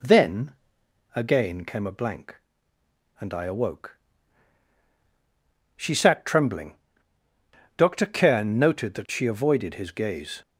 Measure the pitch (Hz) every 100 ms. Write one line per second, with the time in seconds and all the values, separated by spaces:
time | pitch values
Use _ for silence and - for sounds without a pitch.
0 | 127 214 98 98 143 _ _ _ _ _
1 | _ 120 117 139 98 87 85 113 101 95
2 | 117 78 - - _ _ _ _ _ _
3 | _ _ 101 87 90 101 113 73 - _
4 | _ _ _ _ _ _ _ _ _ _
5 | _ _ _ _ _ _ _ _ - 151
6 | 190 156 - 160 135 92 76 _ _ _
7 | _ _ _ _ _ _ _ - 170 -
8 | 202 - 175 117 104 113 151 151 107 101
9 | 101 - 120 107 143 135 95 - 92 -
10 | 107 80 78 - _